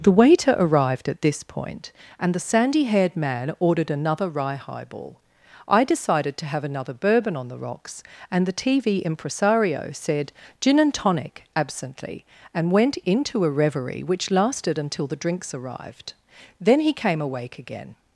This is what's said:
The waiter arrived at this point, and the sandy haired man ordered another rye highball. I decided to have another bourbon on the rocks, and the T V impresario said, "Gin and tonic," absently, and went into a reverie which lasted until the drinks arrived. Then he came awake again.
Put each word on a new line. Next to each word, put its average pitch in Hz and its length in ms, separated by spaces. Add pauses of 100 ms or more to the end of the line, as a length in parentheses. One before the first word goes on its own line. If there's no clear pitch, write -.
The 196 100
waiter 254 460
arrived 143 520
at - 120
this 151 220
point, - 480 (280)
and 180 140
the 175 60
sandy 262 460
haired 202 300
man 135 440
ordered 170 320
another 156 380
rye 139 260
highball. 120 680 (460)
I 208 160
decided 156 540
to 160 100
have 143 160
another 139 300
bourbon 208 440
on 127 120
the 123 80
rocks, - 440 (300)
and 180 160
the 190 40
T 262 280
V 202 260
impresario 180 840
said, 147 420 (260)
"Gin 277 200
and 302 120
tonic," - 520 (120)
absently, - 680 (260)
and 170 200
went 226 340
into 208 400
a 151 60
reverie 139 500
which 180 300
lasted 185 480
until 147 260
the 143 160
drinks 175 320
arrived. - 600 (440)
Then 226 200
he 311 140
came 165 280
awake 127 380
again. 113 340 (220)